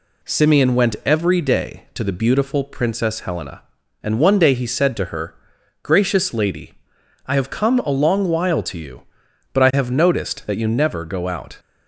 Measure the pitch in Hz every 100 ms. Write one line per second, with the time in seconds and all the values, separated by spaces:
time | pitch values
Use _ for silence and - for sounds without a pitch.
0 | _ _ - - 151 147 127 123 120 -
1 | - 160 170 180 143 104 73 - _ -
2 | 101 92 110 131 139 143 135 - 120 113
3 | 113 - - 87 71 - _ _ _ _
4 | 104 110 165 208 156 123 123 - 139 113
5 | 90 80 80 _ _ _ _ _ - 170
6 | 190 196 - 113 104 - - _ _ _
7 | _ _ - 139 123 - 220 254 147 135
8 | 151 196 190 165 180 143 - 85 73 62
9 | _ _ _ _ _ 131 131 139 123 131
10 | 175 117 - - - 104 110 117 151 85
11 | 80 92 90 82 - - _ _